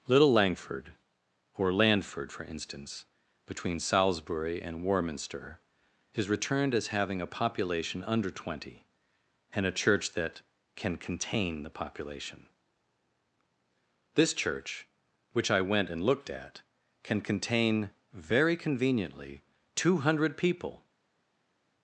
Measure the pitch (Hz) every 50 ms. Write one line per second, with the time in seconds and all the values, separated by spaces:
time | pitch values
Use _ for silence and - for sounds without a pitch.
0 | _ - 127 139 151 147 120 107 101 95 85 - - - - 69 67 - - _
1 | _ _ _ _ _ _ _ _ _ _ _ - 95 92 92 98 110 110 107 101
2 | 85 - - - 69 - - - 80 78 80 76 - - 71 71 69 - - -
3 | - _ _ _ _ _ _ _ _ - 95 - - 98 87 80 - - - 95
4 | 95 95 90 82 78 - 85 80 78 82 85 90 87 85 82 82 87 95 98 92
5 | 87 82 76 69 - - - 71 67 73 78 - _ _ _ _ _ _ _ _
6 | _ _ _ 120 101 92 104 104 - - 139 139 139 139 123 110 98 - 107 101
7 | 101 90 98 92 87 - - - 117 127 - - 98 87 87 82 80 - - 90
8 | 90 107 113 113 98 92 82 - - 87 80 69 - 67 62 - _ _ _ _
9 | _ _ _ _ _ _ _ _ _ _ - 110 98 92 90 - - 117 104 95
10 | - - - 90 82 80 - - _ _ _ _ _ _ _ - - 101 85 80
11 | - - 92 85 - - - 117 98 85 80 76 73 80 _ - 80 71 - -
12 | 76 71 73 71 - - - 69 67 _ _ _ _ _ _ _ _ _ _ _
13 | _ _ _ _ _ _ _ _ _ _ _ _ _ _ _ _ _ _ _ _
14 | _ _ _ 147 160 160 - - - 87 71 67 - - - - - _ _ _
15 | _ _ _ _ _ _ _ 117 110 - 113 95 95 92 104 104 98 87 85 82
16 | 90 117 139 139 - - 69 67 65 - _ - _ _ _ _ _ _ _ _
17 | - - 113 101 - - 107 95 - - 120 117 113 113 110 110 104 101 _ _
18 | _ _ - 95 78 80 107 131 156 165 170 170 - 160 143 117 127 135 131 113
19 | 92 71 67 71 71 69 71 71 _ _ _ _ _ _ _ - - 165 190 160
20 | 123 151 160 147 156 151 147 - - 180 170 - - 69 62 - _ _ _ _
21 | _ _ _ _ _ _ _ _ _ _ _ _ _ _ _ _